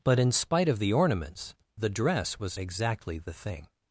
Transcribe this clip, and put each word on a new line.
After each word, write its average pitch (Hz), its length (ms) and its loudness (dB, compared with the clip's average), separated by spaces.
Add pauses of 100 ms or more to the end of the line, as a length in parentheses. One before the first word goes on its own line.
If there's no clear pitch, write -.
But, 127 160 6
in 123 120 6
spite 170 360 2
of 117 120 2
the 101 140 2
ornaments, 107 600 0 (240)
the 107 120 -2
dress 113 500 -2
was 98 180 -6
exactly 92 600 -4
the 82 140 -10
thing. 87 340 -10 (220)